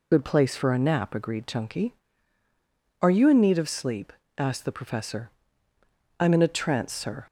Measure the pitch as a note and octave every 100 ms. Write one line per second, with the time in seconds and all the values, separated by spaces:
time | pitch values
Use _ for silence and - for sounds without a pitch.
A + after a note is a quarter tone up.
0 | _ D#3+ - D3+ C3 - C3+ B2+ C#3 D3+
1 | G#2 G#2+ A2 A2 A2+ A#2+ A2 - A#3 _
2 | _ _ _ _ _ _ _ _ _ _
3 | F3+ F#3 C#4+ C4+ G3+ E3+ D#3 - C3+ G#2+
4 | F#2 _ _ - C3+ B2+ - - - A2+
5 | - A2 A2+ _ _ _ _ _ _ _
6 | _ _ F3 E3+ E3 - - C3 - -
7 | A2 B2+ -